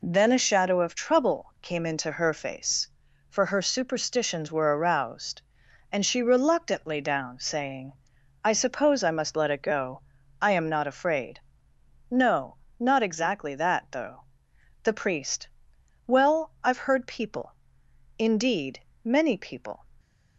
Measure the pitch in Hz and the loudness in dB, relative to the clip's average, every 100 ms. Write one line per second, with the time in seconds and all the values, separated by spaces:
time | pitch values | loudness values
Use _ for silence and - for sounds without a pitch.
0 | 175 180 220 254 - 196 185 180 170 - | 2 4 6 4 4 2 4 2 0 -4
1 | - 320 233 135 - _ - 170 165 160 | 2 2 2 -2 -6 _ -6 -4 -2 -4
2 | 160 151 165 151 123 80 - - - _ | -6 0 0 0 -8 -6 -4 -4 -6 _
3 | _ _ _ - 185 196 180 - 254 247 | _ _ _ 0 0 0 -2 -4 -4 -4
4 | - 247 220 170 156 160 151 147 170 156 | -2 -2 -2 -4 -4 0 2 2 2 0
5 | 120 - - - _ _ _ - _ 208 | -2 -8 -14 -14 _ _ _ -20 _ -2
6 | 196 254 240 254 285 330 330 202 - 151 | 0 0 2 4 4 2 0 -6 -4 -4
7 | 143 139 127 123 - 156 139 131 131 - | -2 -2 -4 -8 -6 -6 -6 -10 -14 -18
8 | _ _ _ _ 220 214 254 - 294 277 | _ _ _ _ 0 2 -2 2 4 4
9 | 175 160 151 156 151 139 - 147 127 127 | 2 0 -2 0 0 0 -2 -2 -4 -10
10 | - _ _ - 208 185 160 156 147 - | -20 _ _ -2 2 2 0 -2 -2 -4
11 | 180 147 113 - _ _ _ _ _ - | -2 -2 -4 -14 _ _ _ _ _ -20
12 | - 247 247 165 131 - - - 240 269 | -2 2 4 2 -2 -18 -20 -4 2 2
13 | 208 160 165 202 151 139 170 160 - 135 | 0 -2 -2 -2 -8 -2 0 0 -2 -10
14 | 107 127 - _ _ _ _ _ - 214 | -10 -14 -20 _ _ _ _ _ -4 -2
15 | 214 160 127 - - - - _ _ _ | -4 -4 -6 -10 -10 -20 -20 _ _ _
16 | - 254 277 320 311 - 240 254 - 269 | 2 4 6 4 -2 -4 -2 -2 0 0
17 | 254 - 208 147 - _ _ _ _ _ | 0 -8 -8 -8 -12 _ _ _ _ _
18 | - - 220 214 254 202 135 - _ _ | -20 -2 0 2 2 0 -4 -10 _ _
19 | 226 269 320 196 - 123 107 - - - | 0 2 2 -2 -6 -14 -12 -14 -16 -20
20 | _ _ _ | _ _ _